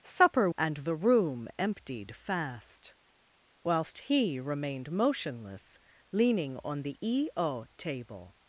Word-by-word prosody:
Supper 270 - +6
and 160 -1 +1
the 165 +3 -2
room 160 - +3
emptied 130 - -4
fast, 150 - -6 0.7
whilst 165 - 0
he 230 - +3
remained 145 0 -5
motionless 155 - -1 0.3
leaning 195 - +2
on 145 -1 -4
the 140 0 -6
E 255 +8 0
O 145 -10 -2
table. 120 - -8
155 Hz, 115 wpm, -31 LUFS, 130-200 Hz, 0.7 s, Supper